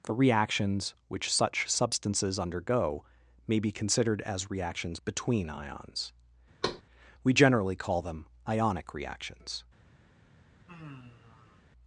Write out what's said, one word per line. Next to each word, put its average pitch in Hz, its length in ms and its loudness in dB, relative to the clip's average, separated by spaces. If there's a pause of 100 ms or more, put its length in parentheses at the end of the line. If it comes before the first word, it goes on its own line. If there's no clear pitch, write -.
The 120 100 -4
reactions 107 800 2 (140)
which - 220 -4
such - 380 0
substances 101 720 0
undergo 87 640 -2 (420)
may 110 120 2
be 104 120 0
considered 107 500 0
as 95 280 -6
reactions 87 500 -6
between 104 520 -2
ions. - 640 -10 (1080)
We 127 100 4
generally 120 420 6
call 87 280 -2
them 80 240 -8 (200)
Ionic 110 460 0
Reactions. - 720 -10 (2250)